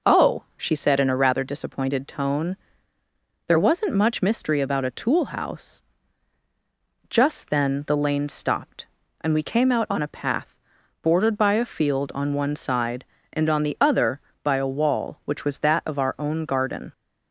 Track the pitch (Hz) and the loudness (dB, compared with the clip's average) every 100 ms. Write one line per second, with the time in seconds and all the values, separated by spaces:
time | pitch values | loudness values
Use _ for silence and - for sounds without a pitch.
0 | - 349 165 147 _ _ - 151 151 139 | 6 6 4 2 _ _ -4 0 2 2
1 | 135 131 135 127 135 143 - - 135 135 | 2 2 2 2 -4 -6 -8 -4 -2 -2
2 | 139 - 139 143 170 185 _ _ _ _ | -6 -4 -2 0 -2 -6 _ _ _ _
3 | _ _ _ _ - 160 202 370 403 196 | _ _ _ _ 0 2 4 2 0 2
4 | 214 - 185 226 - 147 135 139 131 - | 0 2 -2 -2 -2 0 0 0 -2 -4
5 | - 339 208 - 73 - - - _ _ | 0 0 0 -6 -8 -10 -14 -20 _ _
6 | _ _ _ _ _ _ _ _ _ _ | _ _ _ _ _ _ _ _ _ _
7 | _ - 285 - - 147 139 139 147 147 | _ 2 2 0 -2 0 2 -2 -2 0
8 | 147 143 147 - - 101 - - - _ | 0 0 -4 -4 -2 -2 -4 -20 -20 _
9 | _ _ 160 156 156 233 262 240 220 196 | _ _ -2 -2 0 0 2 0 0 -2
10 | 151 - 135 107 - _ _ _ _ _ | -4 -4 -4 -4 -6 _ _ _ _ _
11 | 165 175 214 208 208 208 240 - 147 135 | 0 2 2 2 2 2 -2 -2 0 0
12 | 139 135 143 143 143 147 - 123 120 123 | -2 -4 -2 0 -2 -4 -2 0 0 -4
13 | - _ _ 156 156 151 151 - 294 185 | -12 _ _ -2 0 0 -2 2 2 4
14 | 120 139 _ _ 147 135 135 135 151 117 | 0 -2 _ _ -2 0 -2 0 0 0
15 | - - - - 147 - 151 165 - 143 | -4 -8 -8 -4 -4 0 0 0 -2 -2
16 | 131 - 147 160 156 135 131 101 - _ | -2 -2 -4 -4 -2 -2 -2 -6 -10 _
17 | _ _ _ | _ _ _